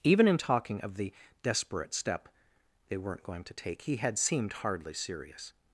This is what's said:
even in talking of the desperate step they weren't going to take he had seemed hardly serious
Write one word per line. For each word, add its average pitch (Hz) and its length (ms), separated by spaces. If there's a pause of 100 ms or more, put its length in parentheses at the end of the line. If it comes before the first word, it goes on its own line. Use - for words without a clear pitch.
even 196 240
in 180 100
talking 117 440
of 98 140
the 98 180 (300)
desperate - 500
step - 340 (640)
they 98 80
weren't 95 260
going 90 220
to - 80
take - 300
he 147 160
had 110 200
seemed 117 340
hardly 82 420
serious - 580 (220)